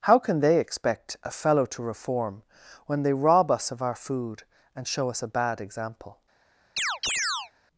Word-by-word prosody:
How 225 +4 +10
can 200 -10 0
they 150 +3 +6
expect - - -2
a - - -6
fellow 150 -4 +3
to 120 - -9
reform 110 -2 -5 0.4
when 145 -1 -1
they 140 -1 +3
rob 160 +7 +6
us - - +1
of 130 0 -9
our 125 -2 -2
food 120 -5 -6 0.3
and 130 -1 -11
show 135 -3 -1
us 120 0 -4
a 115 - -7
bad 120 -2 0
example?" 110 +2 -10
125 Hz, 160 wpm, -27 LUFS, 115-145 Hz, 0.4 s, How